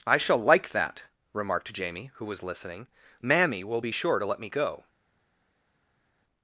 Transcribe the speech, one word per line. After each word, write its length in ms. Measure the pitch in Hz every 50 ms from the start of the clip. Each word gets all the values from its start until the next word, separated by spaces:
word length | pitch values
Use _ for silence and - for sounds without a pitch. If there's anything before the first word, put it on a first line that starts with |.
| _
"I 120 | 113 127
shall 220 | 151 - - 165 123
like 300 | 107 123 160 185 - -
that," 340 | - 104 82 - - - - - _ _ _ _ -
remarked 400 | 104 104 98 90 87 - - 107
Jamie, 380 | 101 90 87 85 87 123 139 _
who 100 | - 113
was 160 | 104 101 90
listening. 460 | 90 90 87 - - 92 87 95 123 _ _ _ - - - _
"Mammy 440 | - 123 147 170 180 160 113 92 95
will 160 | 104 117 117
be 140 | 113 117
sure 280 | 110 - - 165 131 98
to 60 | 101
let 160 | 98 101 -
me 80 | 113 101
go!" 340 | - 143 147 104 76 - - _ _ _ _ _ _ _ _ _ _ _ _ _ _ _ _ _ _ _ _ _ _ _ _ _ _ _ _ _ _ _